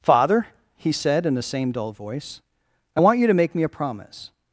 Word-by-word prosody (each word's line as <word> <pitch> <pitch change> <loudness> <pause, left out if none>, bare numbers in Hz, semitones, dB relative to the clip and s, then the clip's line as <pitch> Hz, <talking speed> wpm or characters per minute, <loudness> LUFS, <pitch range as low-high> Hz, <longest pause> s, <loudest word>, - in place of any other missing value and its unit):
"Father," 220 +2 +4 0.3
he 160 - -2
said, 155 +2 0
in 150 -5 +1
the 125 - -3
same 125 +2 -4
dull 110 -3 -6
voice, 105 +7 -11 0.5
"I 160 - +2
want 215 +8 +6
you 240 - +4
to 215 - +5
make 170 -2 +2
me 165 - 0
a 160 - 0
promise. 135 -10 -9
145 Hz, 210 wpm, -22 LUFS, 125-170 Hz, 0.5 s, want